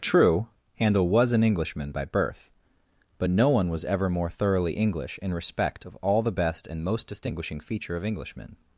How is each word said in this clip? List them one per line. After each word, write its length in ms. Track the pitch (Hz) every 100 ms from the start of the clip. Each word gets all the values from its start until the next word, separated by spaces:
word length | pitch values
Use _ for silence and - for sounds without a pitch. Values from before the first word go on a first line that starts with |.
True, 460 | - 180 101 82 113 _ _
Handel 320 | - 110 101 87
was 240 | 107 123
an 120 | 117
Englishman 480 | 113 92 80 78 71
by 140 | 69
birth, 440 | 69 101 73 - - _ _ _ _ _ _ _
but 100 | 92
no 220 | 92 135
one 200 | 127 90
was 140 | 82
ever 260 | - 95 92
more 200 | 87 85
thoroughly 440 | - 104 95 87
English 460 | - 107 82 65 -
in 120 | 98
respect 520 | 87 - - 80 -
of 120 | - -
all 240 | 95 107
the 100 | 113
best 360 | 90 82 82 -
and 160 | 80
most 220 | 85 107
distinguishing 540 | - - - 80 - 76
feature 380 | - 110 - 85
of 80 |
Englishmen. 500 | 101 95 65 - 52 87 _